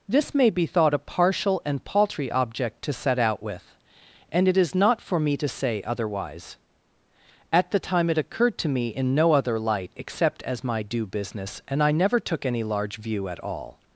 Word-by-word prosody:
This 275 Hz, +8 st, +2 dB
may 265 Hz, -5 st, +6 dB
be 180 Hz, -5 st, 0 dB
thought 160 Hz, -3 st, +3 dB
a -, -, 0 dB
partial 185 Hz, +5 st, +1 dB
and 145 Hz, -2 st, -3 dB
paltry 200 Hz, -, +1 dB
object 120 Hz, -2 st, -2 dB
to 145 Hz, -, -2 dB
set 130 Hz, 0 st, 0 dB
out 110 Hz, -3 st, +1 dB
with; 105 Hz, -4 st, -9 dB, 0.6 s
and 180 Hz, +3 st, +3 dB
it 185 Hz, 0 st, +4 dB
is 185 Hz, -1 st, +3 dB
not 210 Hz, +5 st, +4 dB
for 175 Hz, -6 st, -2 dB
me 150 Hz, -2 st, +1 dB
to 145 Hz, -, -2 dB
say 120 Hz, -7 st, -3 dB
otherwise. 100 Hz, -8 st, -5 dB, 1.0 s
At 180 Hz, +1 st, +4 dB
the 200 Hz, -, +3 dB
time, 175 Hz, -2 st, 0 dB
it 160 Hz, -, +1 dB
occurred 235 Hz, +10 st, +1 dB
to 160 Hz, -, 0 dB
me 125 Hz, -4 st, -1 dB
in 130 Hz, +3 st, -1 dB
no 160 Hz, +3 st, +5 dB
other 125 Hz, -6 st, +2 dB
light 105 Hz, -5 st, -2 dB
except -, -, -2 dB
as 125 Hz, 0 st, -5 dB
my 115 Hz, -4 st, -2 dB
due 110 Hz, +2 st, -3 dB
business, 100 Hz, 0 st, -7 dB
and 140 Hz, +2 st, +1 dB
I 150 Hz, -, +5 dB
never 195 Hz, +10 st, +3 dB
took 165 Hz, -10 st, -4 dB
any 120 Hz, -3 st, -1 dB
large 105 Hz, -1 st, -3 dB
view 105 Hz, -3 st, -4 dB
at 90 Hz, -2 st, -8 dB
all. 60 Hz, +1 st, -8 dB
135 Hz, 200 wpm, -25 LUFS, 110-175 Hz, 1.0 s, may